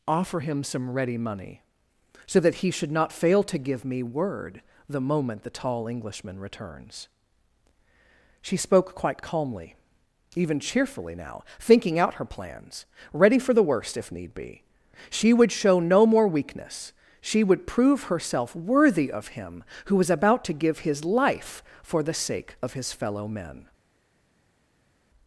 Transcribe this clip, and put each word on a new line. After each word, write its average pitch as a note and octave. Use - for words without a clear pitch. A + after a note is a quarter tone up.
Offer E3+
him C#3+
some B2+
ready B2
money, G#2
so -
that E3
he F#3
should D3+
not D#3+
fail F#3+
to F#3+
give C3
me B2+
word A#2+
the C#3
moment C3
the B2
tall A#2
Englishman G#2+
returns." F2+
She -
spoke -
quite -
calmly, B2
even D#3
cheerfully A2
now, D2
thinking G3
out -
her C3+
plans, -
ready G#3
for B3+
the A3
worst C3+
if -
need F2
be; -
she A3+
would A#3+
show F#3
no F#3
more A3
weakness, -
she G#3+
would F#3
prove C4
herself D3
worthy F#3
of -
him, F2
who G3
was F#3
about F#3
to F3+
give D3+
his D3+
life A3+
for D#3+
the D3+
sake -
of B2
his B2+
fellow G#2
men. F2